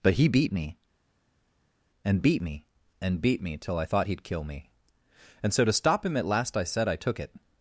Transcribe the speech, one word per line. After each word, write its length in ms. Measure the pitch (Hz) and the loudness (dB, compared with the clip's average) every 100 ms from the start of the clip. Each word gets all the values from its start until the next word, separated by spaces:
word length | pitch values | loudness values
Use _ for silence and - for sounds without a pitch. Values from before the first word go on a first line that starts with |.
"But 120 | - | 4
he 120 | 90 151 | 4 4
beat 240 | 127 - | 4 2
me, 280 | 92 76 - _ _ _ _ _ _ _ _ _ _ _ _ | -2 -6 -10 _ _ _ _ _ _ _ _ _ _ _ _
and 200 | 101 98 | 0 4
beat 180 | 143 165 | 4 2
me, 260 | 85 73 _ _ _ _ | -2 -8 _ _ _ _
and 220 | 95 87 | -4 0
beat 220 | 120 127 | 0 0
me 160 | 90 76 | -4 -8
till 180 | - 85 | -6 -4
I 80 | |
thought 240 | 80 101 98 | 0 0 0
he'd 160 | 90 | -6
kill 220 | - 85 | -6 -8
me; 260 | 73 71 - _ _ _ _ _ - _ | -6 -10 -14 _ _ _ _ _ -20 _
and 100 | 107 | -2
so 120 | - | 2
to 80 | 113 | 2
stop 340 | - 156 175 190 | 2 2 0 0
him 100 | 143 | -2
at 100 | 87 | 0
last 300 | 104 127 107 | -2 0 -4
I 60 | |
said 240 | 90 113 110 | -4 -2 -2
I 80 | |
took 240 | 82 - - | -2 -4 -4
it. 160 | 71 - _ _ | -10 -14 _ _